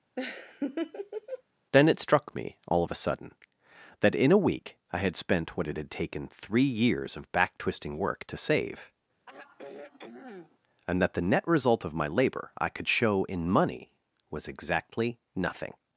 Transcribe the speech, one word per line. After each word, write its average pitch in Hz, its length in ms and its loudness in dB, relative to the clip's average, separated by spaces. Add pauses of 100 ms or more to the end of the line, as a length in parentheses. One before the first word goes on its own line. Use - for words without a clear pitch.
(1700)
Then 139 160 10
it - 120 2
struck - 340 2
me - 220 -10 (120)
all 85 160 2
of 82 80 -2
a - 80 -6
sudden - 360 -4 (640)
that 101 160 4
in 131 160 6
a 202 60 8
week 117 400 0 (140)
I 87 60 -2
had 92 180 0
spent - 420 0
what 80 100 -4
it 76 80 -6
had 76 140 -8
taken 76 380 -6
three 127 420 0
years 104 460 0
of 76 160 -12
back 90 260 2
twisting 76 400 -4
work - 300 -4
to - 100 -8
save, - 540 -2 (1900)
and 90 160 0
that 87 120 0
the 87 80 -2
net 110 260 0
result 127 360 2
of 76 100 -6
my 78 120 0
labor 101 520 0
I 82 100 0
could - 200 -6
show 101 360 2
in 85 260 -2
money 123 420 2 (380)
was 76 160 -8
exactly 87 720 -4 (160)
nothing. - 440 -4 (200)